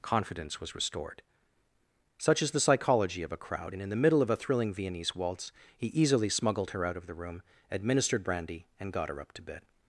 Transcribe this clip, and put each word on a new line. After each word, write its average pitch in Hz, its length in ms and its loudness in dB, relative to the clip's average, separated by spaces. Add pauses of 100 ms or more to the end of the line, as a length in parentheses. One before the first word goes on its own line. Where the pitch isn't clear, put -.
Confidence 90 580 -2
was - 160 -10
restored - 460 -6 (960)
such - 260 4
is 147 80 0
the 151 80 0
psychology 107 640 4
of 78 80 -6
a - 120 -8
crowd 87 300 -6
and 95 100 -8
in 98 60 -6
the 104 80 -2
middle 151 260 6
of 113 80 2
a 110 60 4
thrilling 117 380 0
Viennese 90 420 -4
waltz 92 360 -4 (240)
he 120 120 -4
easily 139 400 4
smuggled 101 440 0
her 90 120 -2
out 87 140 -2
of 87 80 -12
the 87 80 -10
room, 87 280 -10 (280)
administered 117 520 2
brandy, 85 440 -4 (120)
and 95 140 -8
got 85 160 -2
her 71 140 -8
up - 100 -16
to - 100 -16
bed. 76 200 -12 (260)